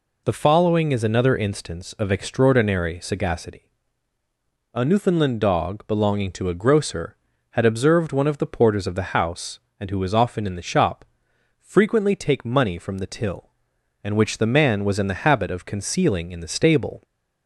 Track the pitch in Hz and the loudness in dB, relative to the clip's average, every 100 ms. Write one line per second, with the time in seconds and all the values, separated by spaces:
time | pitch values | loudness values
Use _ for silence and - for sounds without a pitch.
0 | _ _ - - 151 160 180 170 160 127 | _ _ -6 0 2 4 4 0 0 0
1 | 110 113 127 123 104 101 - 85 - - | 0 2 2 2 -2 -6 -10 -14 -14 -6
2 | 98 98 - - 131 127 104 95 85 87 | -2 -2 -2 2 4 4 2 0 -2 -6
3 | - 98 95 80 - - _ _ _ _ | -8 -4 -2 -4 -8 -18 _ _ _ _
4 | _ _ _ _ _ _ _ 117 127 202 | _ _ _ _ _ _ _ -2 2 2
5 | 196 170 147 113 104 87 82 104 - 107 | 2 2 0 2 2 2 -2 -8 -4 0
6 | 104 101 98 - 92 87 113 151 - 85 | 2 0 -4 -4 -4 0 2 2 0 -8
7 | - _ _ _ _ - 117 113 139 170 | -10 _ _ _ _ 0 2 2 2 2
8 | 160 139 143 147 - - 117 104 95 90 | 0 -2 -2 -2 -6 2 2 2 -4 -6
9 | 95 120 85 87 - - _ _ 101 95 | -2 -2 -2 -4 -14 -16 _ _ -6 -4
10 | 95 110 120 - 104 90 - 151 107 - | 0 2 2 0 -6 -8 -2 0 0 -2
11 | _ _ _ _ _ _ _ - 214 226 | _ _ _ _ _ _ _ 2 4 2
12 | 202 - - 135 117 131 113 85 - 95 | 0 -2 -2 -2 0 0 0 -2 -6 -8
13 | 95 - 104 85 _ _ _ _ _ _ | -8 -6 -6 -6 _ _ _ _ _ _
14 | 101 107 107 - 110 139 147 101 101 101 | -4 0 0 0 0 2 2 2 0 0
15 | 98 90 156 135 92 90 - 101 - - | -2 0 2 2 0 -6 -8 -8 -6 0
16 | 180 92 85 87 87 - 165 147 101 - | 0 0 -4 -10 -10 0 4 4 0 -10
17 | _ _ _ _ | _ _ _ _